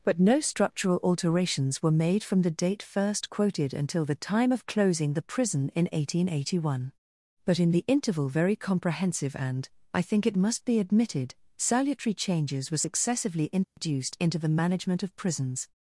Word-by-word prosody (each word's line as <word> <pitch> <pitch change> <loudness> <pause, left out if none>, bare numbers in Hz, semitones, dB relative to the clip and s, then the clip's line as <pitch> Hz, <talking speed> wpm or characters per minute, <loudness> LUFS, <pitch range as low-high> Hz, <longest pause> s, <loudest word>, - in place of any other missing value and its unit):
But - - +1
no 220 +10 +7
structural 195 - +1
alterations 170 -6 +1
were 160 - +4
made 165 +6 +3
from 195 -4 +2
the 180 - +2
date 180 +5 -2
first 200 0 -2
quoted 190 -10 0
until 145 +4 -2
the 150 0 -2
time 225 - +1
of 255 -4 -1
closing 175 -8 +1
the 165 - -2
prison 160 - -1
in 170 +1 +2
eighteen 170 +4 0
eighty 160 +1 -2
one. 130 -3 -3 0.5
But 180 -2 +2
in 175 -1 +4
the 175 +1 +2
interval 230 - +1
very 165 +9 +2
comprehensive 175 -6 -2
and, 130 0 -5 0.2
I - - +2
think 210 +4 0
it 230 - +1
must 205 +5 +1
be 235 -3 +3
admitted, 200 - +1 0.2
salutary 250 -3 +1
changes 150 -8 -2
were 155 -2 +1
successively 170 - 0
introduced 160 -8 -3
into 170 0 +1
the 155 -1 0
management 180 +3 0
of 195 -1 -6
prisons. 135 -9 -3
175 Hz, 170 wpm, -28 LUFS, 150-200 Hz, 0.5 s, no